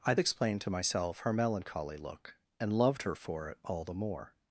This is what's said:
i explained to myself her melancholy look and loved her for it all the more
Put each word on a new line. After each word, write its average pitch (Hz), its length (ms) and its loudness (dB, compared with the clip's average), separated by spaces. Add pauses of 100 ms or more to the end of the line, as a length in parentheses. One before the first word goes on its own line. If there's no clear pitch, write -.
i 127 160 4
explained 107 420 0
to - 80 -4
myself 90 520 0
her 117 120 0
melancholy 101 640 0
look 76 400 -12 (240)
and 104 140 0
loved 127 300 4
her 85 120 0
for 78 340 -6
it - 140 -10
all 82 220 -2
the 87 80 -6
more 95 400 -4 (160)